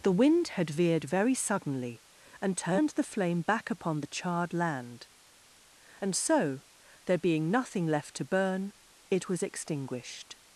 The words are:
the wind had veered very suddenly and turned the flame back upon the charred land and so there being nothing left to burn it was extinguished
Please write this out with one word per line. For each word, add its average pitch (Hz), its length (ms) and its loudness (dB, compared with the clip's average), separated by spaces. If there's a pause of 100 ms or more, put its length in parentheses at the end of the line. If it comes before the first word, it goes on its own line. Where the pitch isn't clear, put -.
the 196 80 6
wind 302 380 6
had 165 200 -2
veered 165 340 2
very 196 320 2
suddenly 131 640 -4 (400)
and 190 160 -2
turned 294 320 2
the - 140 -2
flame 175 400 -2
back 220 260 0
upon 160 320 -2
the 147 80 -6
charred 175 460 -4
land 135 560 -4 (920)
and 196 140 -2
so 165 460 2 (440)
there 180 140 2
being 160 320 2
nothing 214 360 0
left 151 280 -2
to 147 100 -4
burn 190 480 0 (360)
it 185 200 0
was 185 140 0
extinguished - 960 -8 (180)